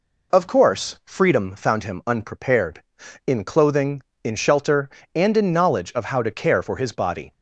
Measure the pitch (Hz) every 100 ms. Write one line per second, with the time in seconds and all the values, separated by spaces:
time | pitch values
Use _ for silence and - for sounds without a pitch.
0 | _ _ _ 185 180 269 175 95 - -
1 | _ - 185 131 95 95 131 110 107 92
2 | 117 117 - - - 123 85 - _ _
3 | - - - 120 95 160 147 143 139 143
4 | _ _ 120 107 - 147 - 143 139 -
5 | _ 156 202 220 202 165 180 113 87 123
6 | 107 131 113 - 165 107 - 87 127 -
7 | 92 82 67 _